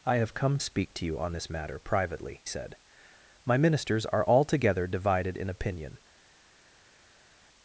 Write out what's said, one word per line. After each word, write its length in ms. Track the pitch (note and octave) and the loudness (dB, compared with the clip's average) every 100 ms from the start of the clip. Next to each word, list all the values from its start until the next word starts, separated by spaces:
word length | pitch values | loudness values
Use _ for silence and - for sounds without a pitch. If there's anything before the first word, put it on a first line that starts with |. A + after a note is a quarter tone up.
"I 120 | - | 2
have 180 | B2 A2 | 2 2
come 240 | - C3+ C#3 | 0 0 0
speak 340 | - - F#2 | -2 -2 -2
to 120 | - E2 | -4 -4
you 140 | D#2 | -2
on 140 | E2+ | -4
this 180 | E2+ - | -4 -6
matter, 300 | E2 D#2 - | -8 -6 -10
privately," 640 | - G2+ F2+ E2 - - | -2 0 0 -4 -10 -12
said. 320 | - - - - _ - - - - - | -10 -8 -10 -14 _ -20 -20 -20 -20 -10
"My 140 | - B2 | 0 4
ministers 480 | E3 D3+ - A2 G#2 | 4 2 0 -2 0
are 180 | G#2+ | 0
altogether 640 | - B2 D3 D3+ A#2 F#2 F2+ | 4 4 4 2 2 0 -2
divided 500 | F#2+ G2 F#2 F#2 F2+ | 0 0 0 0 -4
in 140 | F#2+ | -6
opinion. 480 | F2+ G#2+ F2 C#2+ - _ - _ _ _ _ - _ - - - - - - - _ | -4 -4 -4 -12 -14 _ -20 _ _ _ _ -20 _ -20 -20 -20 -20 -20 -20 -20 _